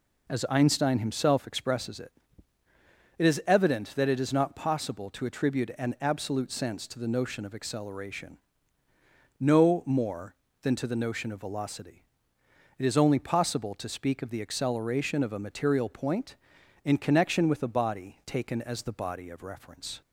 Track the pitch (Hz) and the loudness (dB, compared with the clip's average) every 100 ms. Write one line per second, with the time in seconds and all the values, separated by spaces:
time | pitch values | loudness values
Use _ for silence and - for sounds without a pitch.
0 | _ _ - 127 - 135 143 - 139 123 | _ _ -6 -4 2 6 6 6 2 2
1 | 107 - 156 139 - - - 123 - 101 | -2 0 2 2 0 -8 -4 -4 -6 -12
2 | - _ _ - _ _ _ _ _ _ | -16 _ _ -20 _ _ _ _ _ _
3 | _ - 165 143 - 196 185 117 104 - | _ 2 2 4 4 6 6 2 -2 0
4 | 139 127 131 135 139 - 165 156 - 113 | 2 2 0 0 0 -2 -2 -2 -4 -8
5 | 98 - 123 - 147 135 117 - 123 120 | -10 -6 -8 0 0 0 -4 -4 -6 -2
6 | 143 151 - 135 123 - 123 101 - 120 | -2 -2 -2 -4 -4 -4 -4 -6 -12 -8
7 | 117 123 127 - 101 107 - 117 104 98 | -4 -2 -4 -6 -10 -10 -10 -10 -10 -10
8 | 98 98 - - _ _ _ _ _ _ | -10 -12 -14 -20 _ _ _ _ _ _
9 | _ _ _ _ 135 156 165 175 139 135 | _ _ _ _ 6 8 8 4 0 0
10 | 110 87 95 _ _ _ 139 123 123 117 | 0 -6 -12 _ _ _ -2 0 -2 -2
11 | 117 110 113 104 101 104 104 - 90 - | -2 -4 -6 -8 -8 -8 -8 -10 -16 -20
12 | _ _ _ _ _ _ _ _ 131 139 | _ _ _ _ _ _ _ _ 2 6
13 | 151 139 - 170 165 135 107 101 113 - | 6 6 4 2 2 -2 -6 -10 -10 -4
14 | 139 135 120 113 104 - 131 117 113 131 | -4 -4 -6 -8 -6 -4 -2 -2 -2 -2
15 | 143 151 120 104 104 - 147 139 113 - | -2 -2 -2 -4 -8 -2 0 2 0 -4
16 | 135 190 - - _ _ _ _ - 143 | -2 -2 -4 -16 _ _ _ _ 0 2
17 | - 151 180 - 165 143 123 117 113 101 | 6 4 4 2 2 0 -2 0 -2 -4
18 | 95 - - 131 - 120 120 120 - 107 | -12 -18 -6 -6 -4 -6 -4 -8 -8 -6
19 | 95 90 87 85 92 92 - 87 - - | -6 -6 -12 -14 -14 -14 -16 -16 -14 -14
20 | _ | _